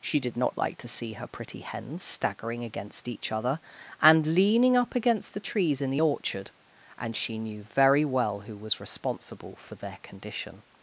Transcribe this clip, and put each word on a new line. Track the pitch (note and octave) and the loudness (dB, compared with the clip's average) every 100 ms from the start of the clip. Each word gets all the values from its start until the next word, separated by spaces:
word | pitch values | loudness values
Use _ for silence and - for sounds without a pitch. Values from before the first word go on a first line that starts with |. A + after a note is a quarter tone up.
She | - D3 | 0 0
did | B2+ | 0
not | A#2 B2 - | 0 0 0
like | G#2 - | -4 -4
to | A#2+ | -4
see | - A2+ | -2 -2
her | A2 A2 | -8 -10
pretty | - - G#2+ | -8 -10 -10
hens | - G#2+ G#2+ E3 | -8 -8 -6 -2
staggering | - - A2+ A2 A2+ A#2+ | 0 2 0 -2 -6 -6
against | A#2+ A2 G#2 - - | -6 -6 -2 -2 -2
each | G#2+ - | -6 -4
other, | A2 A#2+ D#3 - - - - | -2 -2 -2 -6 -20 -20 4
and | D#3 D#3+ | 6 6
leaning | D3+ E3+ G3 A3+ B3+ | 6 4 6 6 4
up | B3 B3 | 4 2
against | B3 A#3+ A3 - | 0 2 0 -2
the | - | -6
trees | - A3 E3+ C3+ | -4 0 2 2
in | C3+ | 0
the | C3+ | 2
orchard, | D#3+ C3+ - G2 G2 _ _ - - - | 2 2 -4 -6 -8 _ _ -20 -20 -8
and | A#2 | -4
she | A2+ - A2 | -2 -2 -2
knew | A2 G#2+ | -4 -6
very | G#2 - C3+ C#3+ | -4 4 6 6
well | D3+ B2+ A2+ G2+ | 4 2 2 -2
who | G#2 G#2 | -6 -8
was | G#2+ - | -6 -4
responsible | G#2 - C3+ A#2+ - G2+ F#2+ G2+ | -2 -2 -2 -2 -6 -6 -10 -12
for | - | -14
their | G#2 G2+ F#2 | -10 -8 -10
condition. | - G2 G#2 - - F#2 _ _ | -14 -12 -8 -8 -10 -12 _ _